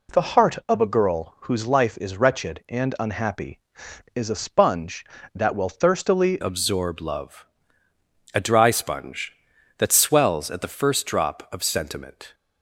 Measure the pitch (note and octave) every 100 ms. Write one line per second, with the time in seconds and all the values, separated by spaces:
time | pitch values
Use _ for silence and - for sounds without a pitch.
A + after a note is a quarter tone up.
0 | - - E3 - G#3 - - A3+ A2 A2+
1 | G2 E2+ D#2+ _ - A#2+ A2+ C#3 A#2 -
2 | F#2+ F#2+ B2+ C3 F2+ D#2+ _ A#2+ C3 -
3 | A2+ G2+ A2 - C#2 - _ - - -
4 | _ - A2 G#2+ - - F#3 F2 E2 -
5 | - - - - G#2 G2 F#2 - F3 F#3
6 | - F#3 F#3 F#3 F#2+ F2+ - F#2+ F2 D#2+
7 | D#2+ D2 C#2 - _ _ _ _ _ _
8 | _ _ - - F#2+ A2+ A#2 A2 - C#2
9 | C2+ - - _ _ _ _ _ G#2+ -
10 | - D3+ B2 D#2+ - F2 - - C#3 C3
11 | - G2 D2+ - - F#2+ - F#2+ D2+ C#2+
12 | C2+ _ - _ _ _